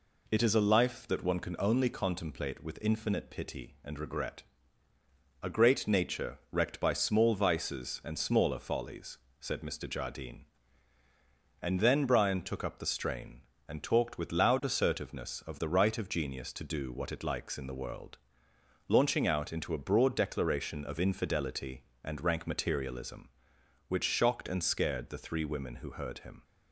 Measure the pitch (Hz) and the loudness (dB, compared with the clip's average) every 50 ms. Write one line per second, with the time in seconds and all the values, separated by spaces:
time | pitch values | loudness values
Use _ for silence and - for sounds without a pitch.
0 | _ _ _ _ _ _ 110 107 120 110 101 110 104 101 107 113 123 127 - - | _ _ _ _ _ _ 2 2 4 4 4 4 6 6 6 6 6 2 0 -10
1 | - - 92 - - 90 90 87 - 90 90 - 95 104 117 131 131 120 - - | -2 -2 -2 0 2 0 0 0 -2 -4 -2 0 2 2 2 2 2 0 0 0
2 | - 92 87 - 82 78 71 - 76 69 67 - - 78 - - - 107 110 110 | -2 -2 -2 -2 -4 -8 -4 -4 -4 -4 -4 -6 -8 -8 -6 0 2 2 2 2
3 | - 107 101 87 - - - - 82 - - 67 60 58 - - - - 76 73 | 2 -2 -2 -2 -2 -6 -8 -8 -6 -6 -6 -10 -10 -10 -16 -14 -10 -8 -6 -6
4 | 76 65 78 76 69 58 - - - _ _ _ _ _ _ _ _ _ _ _ | -6 -4 -2 -4 -4 -4 -6 -12 -20 _ _ _ _ _ _ _ _ _ _ _
5 | _ _ _ _ _ _ _ _ - 92 90 104 113 123 127 - - 104 104 95 | _ _ _ _ _ _ _ _ -6 -4 4 6 6 6 6 4 2 2 2 2
6 | 87 - - - 69 60 65 - _ _ - 82 85 - - - 87 80 76 - | 2 0 -2 -6 -6 -6 -6 -12 _ _ 0 0 0 0 0 0 0 0 2 2
7 | - - 107 107 113 117 110 92 104 92 85 80 - - - 65 62 - - - | 0 2 4 4 4 4 4 4 2 2 2 2 -2 -6 -6 -6 -6 -8 -10 -10
8 | - 78 80 - - - 120 113 92 78 67 - - - 80 65 60 62 55 50 | -8 -8 -6 -6 -2 2 4 4 4 4 0 -4 -4 -4 -4 -4 -4 -6 -10 -12
9 | 50 - - _ _ _ _ _ - - 78 65 - 76 - - - 69 - 76 | -12 -14 -16 _ _ _ _ _ -6 -6 -6 -4 -4 -8 -8 -8 -8 -6 -6 -6
10 | 65 64 64 71 65 62 58 - - _ _ _ _ _ _ _ _ _ _ _ | -6 -6 -6 -8 -10 -10 -12 -14 -18 _ _ _ _ _ _ _ _ _ _ _
11 | _ _ _ _ _ _ _ _ _ _ _ _ - 87 92 90 104 117 135 151 | _ _ _ _ _ _ _ _ _ _ _ _ -2 -2 0 2 4 4 4 2
12 | 143 123 127 113 104 98 95 92 85 - 98 - - 82 - - - - - - | 2 4 4 4 4 2 0 -2 -2 -6 -6 -4 -4 -6 -6 -4 -6 -6 -6 -4
13 | - 80 65 60 57 53 58 64 - _ _ _ _ - 76 78 - - 117 117 | -4 -4 -4 -4 -8 -12 -16 -18 -20 _ _ _ _ -10 -8 -8 -2 2 2 2
14 | 120 117 - - 85 - 82 85 98 113 127 131 - 131 - - 101 87 82 - | 2 2 -4 -6 -6 -2 2 4 4 4 4 2 0 -4 0 2 2 2 2 0
15 | 76 65 - 64 58 - - - - - 78 - 82 78 82 92 101 110 110 - | -6 -8 -8 -10 -10 -10 -10 -10 -10 -10 -4 -4 -2 2 4 4 4 4 2 -2
16 | 104 - - 87 76 69 65 65 62 - - - 78 71 82 73 67 64 62 64 | -6 -4 -2 -2 -2 -2 -4 -8 -8 -8 -8 -8 -6 -4 -2 -4 -2 -4 -4 -6
17 | 67 - 76 71 - 76 69 62 64 - - - 67 65 67 65 65 62 57 50 | -6 -6 -6 -4 -2 -2 -2 -4 -6 -8 -10 -8 -8 -8 -6 -6 -6 -6 -6 -8
18 | 50 50 - _ _ _ _ _ _ _ _ _ _ _ _ _ _ - 104 123 | -10 -14 -18 _ _ _ _ _ _ _ _ _ _ _ _ _ _ 6 6 6
19 | 143 139 - 156 127 90 78 73 76 - 82 82 76 - 82 71 69 - 98 113 | 6 6 2 2 2 4 2 2 0 -2 -4 -4 -2 -2 -2 -2 2 4 6 6
20 | 127 135 117 - 101 - - 104 87 82 76 71 - - - 73 73 60 80 - | 6 6 4 2 0 0 2 0 2 2 2 0 -2 -4 -6 -6 -4 -4 -2 2
21 | 90 98 92 - - 82 82 76 69 65 - - - 65 65 65 _ _ _ _ | 2 2 2 2 0 0 0 0 0 -2 -4 -6 -8 -8 -10 -12 _ _ _ _
22 | - 78 78 69 73 87 82 82 - 80 76 - - 90 78 71 67 65 64 60 | -8 -6 -6 0 0 0 0 0 -2 -4 -4 -2 0 0 0 0 -2 -2 -4 -6
23 | 58 - 55 52 50 - _ _ _ _ _ _ _ _ _ _ _ _ 90 - | -8 -8 -12 -14 -16 -20 _ _ _ _ _ _ _ _ _ _ _ _ 0 0
24 | - - - - 117 120 123 - - - 92 92 - - - - 87 76 69 64 | 0 0 0 2 2 2 2 0 -6 -4 -2 -2 0 -2 0 0 0 0 0 -2
25 | 60 - - 71 - - 85 82 78 71 73 71 67 64 60 60 71 69 - - | -4 -6 -8 -10 -6 -4 -2 -2 -2 -2 -2 -4 -4 -6 -8 -8 -10 -10 -6 -6
26 | 71 64 60 - - - - 60 - _ _ _ _ _ | -6 -6 -6 -8 -12 -14 -16 -16 -20 _ _ _ _ _